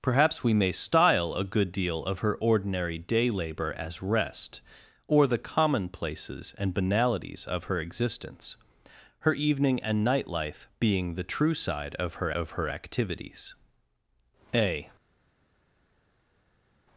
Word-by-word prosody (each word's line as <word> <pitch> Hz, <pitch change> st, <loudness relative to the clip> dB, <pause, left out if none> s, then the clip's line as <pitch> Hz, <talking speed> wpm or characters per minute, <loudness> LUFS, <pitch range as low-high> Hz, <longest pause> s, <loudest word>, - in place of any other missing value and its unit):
Perhaps 145 Hz, +5 st, +4 dB
we 120 Hz, -2 st, +4 dB
may 100 Hz, -3 st, +4 dB
style 165 Hz, -, +5 dB
a -, -, 0 dB
good 100 Hz, -1 st, 0 dB
deal 90 Hz, -4 st, -2 dB
of 95 Hz, 0 st, -2 dB
her 105 Hz, +1 st, +1 dB
ordinary 95 Hz, -7 st, +1 dB
day 115 Hz, +8 st, +1 dB
labor 85 Hz, -8 st, -3 dB
as 80 Hz, +1 st, -8 dB
rest, 110 Hz, +4 st, -1 dB, 0.5 s
or 150 Hz, -1 st, +6 dB
the 120 Hz, -2 st, +1 dB
commonplaces 125 Hz, -, -2 dB
and 100 Hz, -2 st, -2 dB
banalities 100 Hz, +4 st, 0 dB
of -, -, -4 dB
her 90 Hz, -, -1 dB
existence, 95 Hz, +9 st, -2 dB, 0.6 s
her 155 Hz, -, +3 dB
evening 140 Hz, -3 st, +2 dB
and 105 Hz, -1 st, +1 dB
night 130 Hz, +4 st, +2 dB
life 80 Hz, -4 st, -5 dB
being 95 Hz, -6 st, +1 dB
the 90 Hz, -, -4 dB
true 150 Hz, -, +1 dB
side 75 Hz, -, -3 dB
of -, -, -4 dB
her -, -, -2 dB
of -, -, -3 dB
her -, -, -3 dB
activities" -, -, -3 dB, 1.0 s
(A. -, -, +1 dB
105 Hz, 130 wpm, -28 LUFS, 90-125 Hz, 1.0 s, or